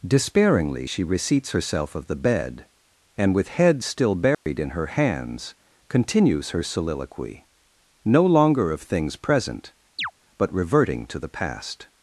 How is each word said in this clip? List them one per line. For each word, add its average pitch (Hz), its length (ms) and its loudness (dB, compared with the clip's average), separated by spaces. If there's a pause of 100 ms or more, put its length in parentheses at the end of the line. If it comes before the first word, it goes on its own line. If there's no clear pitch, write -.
Despairingly 90 800 2
she 90 200 -4
reseats 92 460 -2
herself 80 460 -2
of 76 100 -8
the 76 100 -6
bed, 67 500 -2 (500)
and 98 180 2
with 98 140 2
head 170 340 2
still 113 340 0
buried 87 460 0
in 71 100 -4
her 80 180 -4
hands, 67 680 -2 (340)
continues 123 640 2
her 85 120 -2
soliloquy; 69 840 -6 (580)
no 139 200 6
longer 151 460 4
of 78 120 -4
things 78 340 -2
present, - 560 -4 (640)
but 98 160 -2
reverting 87 540 0
to - 120 -10
the 76 120 -8
past. - 580 -10 (140)